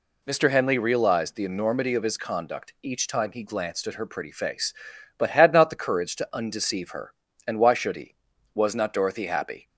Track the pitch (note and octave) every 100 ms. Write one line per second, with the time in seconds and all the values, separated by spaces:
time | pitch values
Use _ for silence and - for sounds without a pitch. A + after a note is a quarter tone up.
0 | _ _ - C#3 C#3+ C3+ C3 C3 A2+ B2
1 | A2 F2 D#2+ - F#2+ F#2 A2 B2+ B2+ A#2+
2 | A2 - - F#2 D#2 C#2 - _ C#3 B2
3 | - B2+ G#2+ A#2+ G#2 G#2 E2+ - G#2+ G2
4 | A2 - D2+ - F2 - - - - -
5 | - _ A2+ C#3 E3 D#3+ D#3+ - - F#2
6 | F2 - - B2 A2+ G#2 - G2 F2 D2
7 | G1+ _ _ _ - A2 A#2 B2 G#2 E2+
8 | B1+ _ _ _ _ G#2+ G#2 A2+ G#2+ G#2
9 | F#2+ G#2 F#2 E2+ - A1+ _